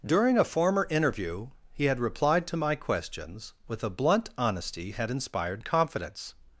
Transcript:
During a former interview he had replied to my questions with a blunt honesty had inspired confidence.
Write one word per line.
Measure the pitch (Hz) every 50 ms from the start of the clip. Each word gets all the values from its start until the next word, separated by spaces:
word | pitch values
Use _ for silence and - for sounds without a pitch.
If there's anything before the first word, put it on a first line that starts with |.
| -
During | 120 156 190 233 254 254
a | 233 175
former | - - - 170 185 196 196 190 -
interview | 156 156 160 135 104 107 92 82 85 95 113 131 - - - -
he | - - 147
had | 139 131 120
replied | 120 110 - - 147 147 160 175 170
to | - -
my | 165 151 151 151
questions | 147 - - 107 87 - - - 82 78 78 90 110 - - - _ -
with | - 113 95 -
a | 110
blunt | 90 - 127 156 190 226 226 - -
honesty | - 123 113 98 87 - - - 85 87 98
had | 107 - 113 107
inspired | 127 139 - - - 95 85 87 95 107 -
confidence. | - - 165 165 156 - 107 85 78 - - - - - - - - - _